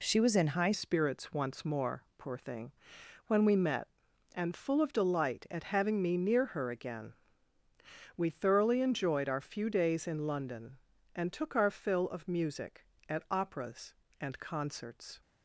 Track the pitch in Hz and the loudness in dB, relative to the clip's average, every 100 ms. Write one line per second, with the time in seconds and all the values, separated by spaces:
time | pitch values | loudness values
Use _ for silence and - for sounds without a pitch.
0 | - 220 240 208 156 170 175 208 - 165 | 2 4 6 4 4 2 0 0 0 2
1 | 147 127 - 151 135 - 156 147 127 127 | 2 0 -6 -2 -2 -4 -4 0 -2 -4
2 | _ _ 143 123 - 117 123 _ - - | _ _ -10 -8 -6 -8 -10 _ -20 -20
3 | - - _ 214 214 202 170 123 - _ | -20 -20 _ 4 6 6 4 0 -4 _
4 | _ _ _ 185 175 - - 285 302 - | _ _ _ -6 -4 -4 0 2 2 2
5 | 185 180 143 117 - 170 - 202 202 214 | 2 2 0 -2 -8 -8 -2 0 2 0
6 | 180 180 185 240 262 165 123 120 127 113 | 0 0 2 2 0 -4 -4 -4 -8 -8
7 | 110 - _ _ _ _ _ _ - - | -12 -18 _ _ _ _ _ _ -20 -20
8 | - - 170 - 190 196 214 247 262 240 | -16 -2 -2 0 4 6 6 2 2 2
9 | 180 143 139 135 - 208 220 208 170 165 | 2 2 0 -4 -4 -4 0 2 2 2
10 | 170 156 151 143 131 117 117 135 _ _ | -2 -4 -2 -4 -4 -8 -12 -18 _ _
11 | _ - 175 - 311 254 208 - - 185 | _ -4 -4 -4 -2 2 2 0 -2 0
12 | 180 170 - 175 160 - 104 - _ _ | 0 -4 -4 -2 -2 -4 -10 -12 _ _
13 | - 156 - 190 190 - 120 120 - _ | -8 -8 -2 -4 -2 -6 -8 -10 -20 _
14 | _ _ 139 127 - 156 147 - 117 - | _ _ -10 -8 -8 -4 -4 -6 -12 -14
15 | - - _ _ | -18 -18 _ _